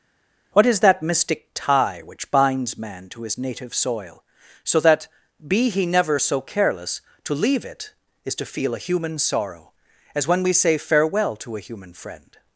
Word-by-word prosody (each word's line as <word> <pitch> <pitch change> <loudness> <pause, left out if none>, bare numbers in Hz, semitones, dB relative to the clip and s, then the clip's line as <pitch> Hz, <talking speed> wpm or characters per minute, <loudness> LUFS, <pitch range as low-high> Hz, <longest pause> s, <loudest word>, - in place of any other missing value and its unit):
What 210 +3 +7
is 225 -6 +3
that 190 -5 +6
mystic 165 -1 0
tie 140 -1 +1
which - - -11
binds 135 -3 +2
man 95 -4 -11
to 115 +3 -12
his 110 +1 -4
native 125 -1 -7
soil? 110 -9 -3 0.4
so 160 - +3
that, 160 -1 +4 0.4
be 225 - +2
he 195 -3 -1
never 175 -5 +2
so 135 +1 +1
careless, 115 - -2 0.2
to - - -3
leave 250 - 0
it 430 -4 -12 0.3
is - - -4
to - - -5
feel - - -4
a - - -11
human 165 -3 -3
sorrow, 85 - -2 0.4
as 145 0 -1
when 180 +1 +2
we 185 - +2
say 170 -3 +4
farewell 155 - +1
to 110 +1 -10
a - - -6
human 95 -3 -14
friend. 85 - -15
150 Hz, 175 wpm, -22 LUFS, 115-180 Hz, 0.4 s, What